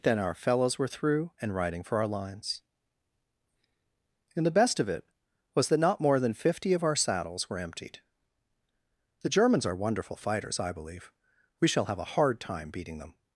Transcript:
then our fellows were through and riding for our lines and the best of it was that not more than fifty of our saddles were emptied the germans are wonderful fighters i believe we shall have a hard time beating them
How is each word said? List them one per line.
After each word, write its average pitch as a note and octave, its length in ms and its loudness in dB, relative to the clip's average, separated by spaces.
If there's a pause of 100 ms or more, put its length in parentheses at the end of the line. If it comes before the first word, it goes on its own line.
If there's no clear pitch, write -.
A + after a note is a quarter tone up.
then A#2 160 4
our F#2 140 0
fellows B2+ 460 2
were C3+ 80 0
through D3+ 440 -2 (100)
and G#2+ 120 -4
riding F2 300 -2
for A2 160 -2
our A2 80 0
lines G2+ 560 -6 (1700)
and D#3+ 100 2
the E3 60 4
best G#3+ 280 4
of A2 100 0
it E2+ 160 -6 (480)
was C#3 160 2
that D#3+ 80 6
not E3+ 240 2
more C#3 180 4
than A#2+ 140 2
fifty E3+ 400 0
of E3+ 100 0
our D3+ 120 0
saddles F2+ 540 -2
were F#2+ 100 -4
emptied F2+ 400 -10 (1200)
the E3 80 -4
germans G#3 360 4
are F2+ 100 0
wonderful G2 400 -2
fighters - 440 -4
i F2+ 120 -2
believe E2+ 400 -12 (480)
we E3 80 6
shall A#2 180 2
have G2 140 -2
a - 160 -8
hard C#3+ 240 2
time D#2+ 320 -8
beating E2 260 -10
them D2+ 180 -16 (200)